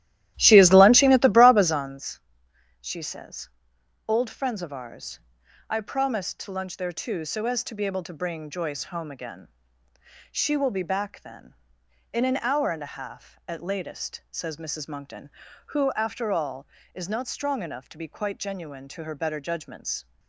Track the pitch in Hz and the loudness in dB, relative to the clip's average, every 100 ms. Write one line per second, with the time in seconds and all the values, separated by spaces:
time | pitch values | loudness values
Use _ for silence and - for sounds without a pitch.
0 | _ _ _ - - 208 180 190 202 240 | _ _ _ 0 8 10 12 10 10 8
1 | 269 262 262 208 247 220 170 151 135 135 | 6 6 6 8 8 8 4 0 -4 -10
2 | - - _ _ _ _ _ _ - 175 | -14 -14 _ _ _ _ _ _ -12 -10
3 | 156 - - - - _ _ _ _ _ | -10 -12 -14 -16 -16 _ _ _ _ _
4 | - 220 240 - 262 214 165 135 120 117 | 0 0 0 -4 -4 -4 -8 -8 -10 -14
5 | - - _ _ _ - _ 220 214 269 | -16 -16 _ _ _ -20 _ -6 -4 -2
6 | 269 220 180 - - 190 185 - 180 170 | 0 -2 -6 -10 -8 -8 -8 -6 -6 -6
7 | - 185 156 220 226 247 - 208 202 185 | -4 -4 -4 -4 -2 -4 -6 -6 -4 -4
8 | 170 156 175 160 156 180 160 143 - 175 | -8 -6 -6 -6 -8 -6 -4 -6 -8 -8
9 | 156 139 120 90 - _ _ _ _ _ | -8 -10 -12 -12 -18 _ _ _ _ _
10 | - - - - - 294 269 190 170 190 | -20 -20 -12 -6 -2 0 0 -2 -2 -2
11 | 202 - - 113 - _ _ _ _ _ | -4 -10 -18 -18 -20 _ _ _ _ _
12 | _ 233 254 254 247 294 233 160 143 - | _ -2 0 0 0 0 0 -2 -8 -10
13 | 123 123 - _ - 170 175 196 170 - | -12 -12 -20 _ -12 -8 -4 -6 -6 -10
14 | - - _ - 165 147 160 160 147 143 | -12 -12 _ -8 -8 -8 -8 -8 -8 -10
15 | 143 104 135 - - - - 294 269 - | -10 -14 -16 -20 -20 -20 -6 -2 0 0
16 | 220 - 220 180 147 131 - _ _ - | -4 -4 -2 -2 -2 -8 -16 _ _ -12
17 | 170 220 254 - 285 269 170 127 - 151 | -6 -6 -6 -6 -4 -4 -6 -10 -14 -12
18 | 160 - 208 196 202 196 156 135 135 - | -12 -6 -6 -4 -8 -8 -10 -12 -14 -10
19 | 156 143 160 151 143 170 - 98 - - | -8 -4 -4 -4 -4 -6 -8 -12 -10 -10
20 | - _ | -12 _